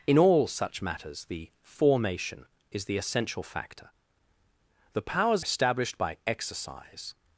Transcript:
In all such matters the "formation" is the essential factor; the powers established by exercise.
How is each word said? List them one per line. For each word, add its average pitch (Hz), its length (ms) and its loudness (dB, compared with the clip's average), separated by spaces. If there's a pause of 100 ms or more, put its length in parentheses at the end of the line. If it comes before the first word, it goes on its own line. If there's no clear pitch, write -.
In 143 100 6
all 165 300 6
such - 340 -6
matters 80 440 -8
the 82 260 -10 (100)
"formation" 117 840 0 (260)
is 104 140 -6
the 98 120 -2
essential 113 460 -4
factor; - 500 -12 (1000)
the 107 80 -2
powers 196 420 0
established 127 600 0
by 82 260 -2
exercise. - 880 -8 (240)